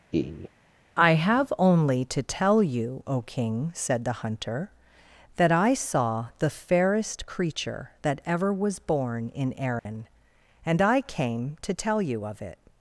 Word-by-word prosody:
"I 170 -1 +9
have 225 - +3
only 155 -9 +5
to 140 +1 -3
tell 205 - +4
you, 125 - -4
O 135 -2 -2
king," 115 +7 -4
said 120 -3 -1
the 120 -3 -4
hunter, 110 -1 -6 0.6
"that 170 -1 +5
I 210 +10 +5
saw 115 - -1
the 155 - +2
fairest 190 +7 0
creature 170 -6 -5
that 145 -3 -2
ever 175 +4 0
was 200 -1 -1
born 120 -7 -2
in 130 0 -4
Erin, 115 -4 -5 0.6
and 165 +3 +1
I 235 +7 +5
came 125 - -4
to 200 - -4
tell 215 +3 -1
you 115 - -3
of 105 -1 -10
it." - - -12
150 Hz, 145 wpm, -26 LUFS, 120-190 Hz, 0.6 s, I